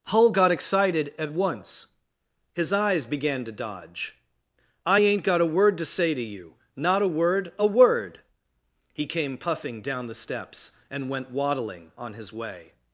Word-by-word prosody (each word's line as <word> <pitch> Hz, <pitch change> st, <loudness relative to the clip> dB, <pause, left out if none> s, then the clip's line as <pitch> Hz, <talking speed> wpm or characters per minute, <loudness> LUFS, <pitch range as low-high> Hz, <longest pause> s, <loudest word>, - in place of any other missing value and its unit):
Hull 225 Hz, +3 st, +5 dB
got 185 Hz, -3 st, +5 dB
excited 175 Hz, -5 st, +3 dB
at 155 Hz, -1 st, -5 dB
once. 190 Hz, +3 st, -3 dB, 0.7 s
His 170 Hz, +2 st, +1 dB
eyes 200 Hz, -, +1 dB
began 140 Hz, -1 st, -3 dB
to 115 Hz, -, -9 dB
dodge. 95 Hz, -, -9 dB, 0.7 s
"I 195 Hz, +4 st, +5 dB
ain't 205 Hz, -3 st, +3 dB
got 175 Hz, -3 st, +2 dB
a -, -, +5 dB
word 195 Hz, +5 st, +3 dB
to 165 Hz, -, -3 dB
say 165 Hz, 0 st, +4 dB
to 125 Hz, -, -5 dB
you 100 Hz, -7 st, -11 dB, 0.2 s
not 180 Hz, +8 st, +1 dB
a 200 Hz, -, +3 dB
word 175 Hz, +2 st, 0 dB
a 210 Hz, -, +4 dB
word!" 210 Hz, -, +4 dB, 0.7 s
He 150 Hz, -, -4 dB
came 145 Hz, -4 st, -3 dB
puffing 135 Hz, -6 st, -5 dB
down 125 Hz, -2 st, -5 dB
the 115 Hz, -, -10 dB
steps -, -, -4 dB, 0.2 s
and 135 Hz, -1 st, -6 dB
went 130 Hz, -1 st, -6 dB
waddling 125 Hz, -, -4 dB
on 120 Hz, -3 st, -10 dB
his 110 Hz, -1 st, -12 dB
way. 115 Hz, 0 st, -10 dB
150 Hz, 165 wpm, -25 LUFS, 120-185 Hz, 0.7 s, Hull